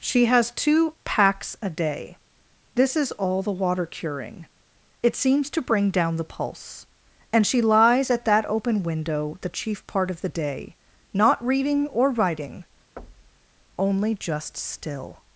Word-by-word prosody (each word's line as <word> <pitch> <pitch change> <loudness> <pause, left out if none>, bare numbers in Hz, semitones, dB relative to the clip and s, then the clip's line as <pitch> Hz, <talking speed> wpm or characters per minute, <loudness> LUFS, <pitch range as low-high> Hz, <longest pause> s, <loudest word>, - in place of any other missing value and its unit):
She 245 -1 +4
has 240 -1 +4
two 310 +5 +2
"packs" 195 -2 +2
a 200 - -3
day; 155 -3 -5 0.6
this 260 +3 +2
is 295 -4 0
all 190 -1 -2
the 205 - -2
water 180 -2 -1
curing; 165 - -8 0.6
it 240 - +3
seems 270 +1 +2
to 325 - -1
bring 205 -5 +1
down 165 -3 0
the 165 - -2
pulse, 160 - -9 0.4
and 225 -2 +5
she 245 +3 +3
lies 230 +4 +5
at 240 -1 0
that 215 -1 +4
open 220 0 -1
window 155 -3 -3
the 180 - -4
chief 210 +3 -6
part 190 -1 -1
of 175 -2 -7
the - - -2
day, 155 -3 -6 0.3
not 210 +3 +4
reading 285 +2 +1
or 265 0 +2
writing, 175 - -2 1.1
only 195 +3 +1
just 155 -6 -6
still. 145 -4 -8
205 Hz, 150 wpm, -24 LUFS, 170-240 Hz, 1.1 s, and